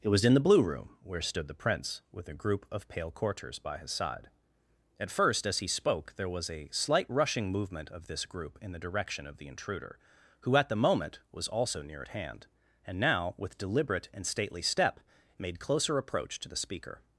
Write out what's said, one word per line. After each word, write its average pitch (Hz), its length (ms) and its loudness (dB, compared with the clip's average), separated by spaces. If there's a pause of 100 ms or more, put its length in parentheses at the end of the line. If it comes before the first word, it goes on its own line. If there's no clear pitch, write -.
It 107 80 0
was 101 160 8
in 123 80 12
the 135 60 10
blue 170 240 10
room 69 400 -2
where 87 180 -4
stood 80 260 -4
the 76 140 -12
prince, 85 400 0 (100)
with 92 160 -12
a 82 60 -12
group 101 380 0
of 101 160 -6
pale 82 240 -6
courtiers - 480 -4
by 73 180 -8
his 78 140 -10
side. - 380 -4 (720)
At 98 120 -4
first, 165 340 2
as 98 140 0
he 98 80 -2
spoke, - 480 -2
there 95 140 -4
was 87 200 -4
a 78 220 -10
slight - 360 2
rushing 123 440 0
movement 92 380 -4
of 82 180 -12
this 78 180 -6
group 82 380 -10
in 98 80 -8
the 87 80 -8
direction 87 480 -4
of 71 100 -14
the 73 80 -14
intruder, - 540 -8 (400)
who 123 160 2
at 143 140 4
the 110 60 0
moment 123 440 2 (120)
was 82 160 -6
also 113 360 -2
near 73 180 -10
at - 160 -10
hand, 71 300 -8 (400)
and 92 120 -6
now, 95 380 2
with - 220 -6
deliberate 104 560 0
and 98 120 -8
stately 98 360 -4
step, - 380 2 (380)
made 90 220 -4
closer 147 380 0
approach - 420 -4
to - 80 -12
the - 80 -10
speaker. - 460 -8 (180)